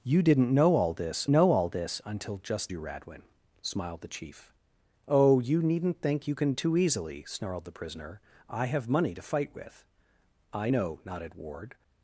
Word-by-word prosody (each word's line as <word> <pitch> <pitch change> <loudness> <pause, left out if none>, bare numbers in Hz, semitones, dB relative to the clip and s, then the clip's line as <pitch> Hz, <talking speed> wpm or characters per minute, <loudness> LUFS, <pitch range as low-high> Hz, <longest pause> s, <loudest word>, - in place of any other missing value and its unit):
"You 155 +9 +3
didn't 135 -6 +5
know 160 +5 +6
all 85 - +1
this 80 - -4
know 170 +5 +7
all 85 - +2
this 85 -1 -5
until 105 -1 -8
just 105 +2 -5
you, 85 -3 -8
Radwin?" 80 - -12 0.4
smiled 85 -4 -6
the - - -14
chief. - - -13 0.5
"Oh, 140 -2 +6
you 150 +7 0
needn't 170 +2 0
think 145 -1 -2
you 145 - -2
can 140 -1 0
too 165 +5 -1
easily," 80 - 0
snarled 90 -3 -7
the 85 - -15
prisoner. 80 +7 -12 0.3
"I 120 +3 -3
have 125 -3 -3
money 155 +5 +1
to - - -14
fight 145 -2 -4
with." - - -16 0.7
"I 105 +3 -4
know," 120 -11 -1
nodded 90 -4 -10
Ward. - - -13
125 Hz, 180 wpm, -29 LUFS, -, 0.7 s, know